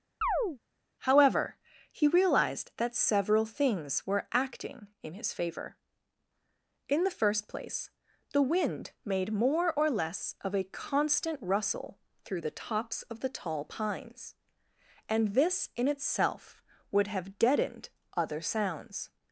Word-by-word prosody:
However, 275 +1 +5 0.3
he 300 - +4
realized 360 +4 +3
that 235 +1 -1
several 215 +1 +4
things 220 - 0
were 200 +1 0
acting 245 -4 -2
in 155 - -9
his 215 +4 -3
favor. 170 -1 -5 1.1
In 305 +5 +3
the 385 -1 -1
first 210 0 +2
place - - -5 0.4
the 285 - +6
wind 330 +7 0
made 190 0 -1
more 295 - +2
or 305 0 +2
less 170 - -2
of 195 0 -4
a 195 -1 +1
constant 295 - 0
rustle 195 0 -1 0.3
through 180 -3 -4
the 155 - -2
tops 225 +5 -4
of 230 -1 -10
the 260 - -2
tall 160 - -4
pines, 215 +5 -6 0.7
and 220 -2 +1
this 350 +9 +3
in 245 +3 +2
itself 285 -1 -1 0.3
would 200 0 +3
have 195 -1 -6
deadened 255 +5 +2 0.3
other 155 -3 -1
sounds. 190 -1 -3
220 Hz, 125 wpm, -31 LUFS, 195-280 Hz, 1.1 s, the